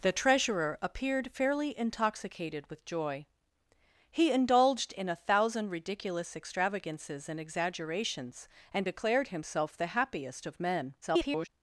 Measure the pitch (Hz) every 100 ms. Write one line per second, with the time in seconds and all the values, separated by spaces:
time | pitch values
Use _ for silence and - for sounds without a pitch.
0 | 220 - 269 262 - 190 151 - 185 -
1 | 269 269 262 - 269 285 294 - 233 220
2 | 220 - 202 - 160 151 143 156 - 170
3 | 151 139 151 _ _ _ _ _ _ _
4 | _ - 320 254 247 247 262 254 - -
5 | 185 170 - 202 226 226 208 175 165 202
6 | 202 170 170 - - - 190 196 165 156
7 | - 143 147 156 156 175 175 175 160 175
8 | 226 - 123 - - - - 202 190 -
9 | 220 247 277 165 151 165 151 - 170 214
10 | 254 175 131 - 165 - 175 180 131 -
11 | - 165 285 294 330 _